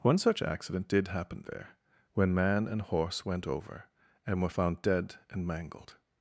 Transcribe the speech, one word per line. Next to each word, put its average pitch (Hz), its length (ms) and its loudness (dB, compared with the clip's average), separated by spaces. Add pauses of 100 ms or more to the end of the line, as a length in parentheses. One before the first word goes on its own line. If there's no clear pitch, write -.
One 139 160 6
such 214 240 2
accident 90 460 -4
did 98 220 2
happen 92 380 -6
there, - 300 -14 (360)
when 95 200 4
man 98 340 2
and 110 140 -4
horse 85 420 -2
went 90 220 -4
over, - 380 -6 (420)
and 92 160 0
were 90 80 2
found 87 340 0
dead 92 360 0 (140)
and 90 160 -4
mangled. 82 480 -8 (260)